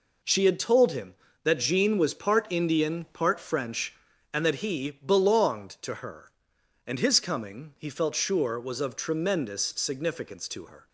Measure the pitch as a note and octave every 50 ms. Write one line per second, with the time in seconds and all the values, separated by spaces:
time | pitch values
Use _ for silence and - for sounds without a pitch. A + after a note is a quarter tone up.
0 | _ _ _ _ _ - - G3 G3 F#3 F3+ F#3 - - A#3 C4 B3 F#3+ D3+ B2+
1 | G2 F#2 F#2 _ _ _ _ _ _ D#3 E3 C#3 A#2+ B2+ F3 F#3 G3 G#3 A3 G3
2 | D#3+ C#3 - - - G3+ G#3+ A3+ A3 - F3+ E3+ F3 E3 D#3+ D#3 D3+ D#3 E3 E3+
3 | E3 _ _ - D#3+ F3 G3 F#3 - - E3 C#3+ B2 A2+ A2+ - - - - _
4 | _ _ _ _ _ _ - D3+ D#3+ E3 D3 C#3 G3 A3 F3+ C3+ C3 D3 C#3 _
5 | C#3 C3+ G3 G3 F#3+ G3 A3+ A3+ G#3 D3+ A2+ G#2+ G2+ F#2 - _ - - A2+ -
6 | - A2 D#2+ D2+ - _ _ _ _ _ _ _ _ _ _ _ _ A#2 B2+ A#2+
7 | D#3+ C#4 B3+ - - F3+ E3 B2 A2 G2 F#2+ A#2 D#3 D3+ - _ - D3 C3 -
8 | E3 D3+ C#3 - - - G3 F3+ C#3 A#2 A2+ A#2+ A#2+ C3 B2 A#2 D3 C3 A#2+ -
9 | - - D#3+ D#3+ E3+ G3 G3+ E3+ C3+ G2+ G2+ G2 - - - - - - C#3 C3
10 | D#3 E3 - - A#2+ - G2 F2 - - - G2+ E2+ - D#2 D2 _ _